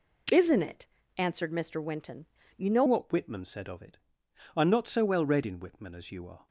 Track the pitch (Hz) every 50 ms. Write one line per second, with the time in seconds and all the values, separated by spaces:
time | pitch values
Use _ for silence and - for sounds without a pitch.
0 | _ _ _ _ _ - 262 339 349 339 311 202 151 - - _ - _ _ _
1 | _ _ _ - 180 180 165 - 175 156 165 170 160 - - 165 151 160 156 151
2 | - - - 127 160 _ _ _ _ _ _ - 180 196 220 240 269 254 247 185
3 | - _ - 170 - - 113 95 92 - - 104 95 98 90 87 - - _ _
4 | _ _ _ _ _ _ _ _ - - _ 165 151 175 208 240 233 - - 233
5 | 220 196 190 175 156 139 147 143 135 107 92 87 92 85 - _ 107 90 85 87
6 | 85 - 98 90 87 87 87 85 - _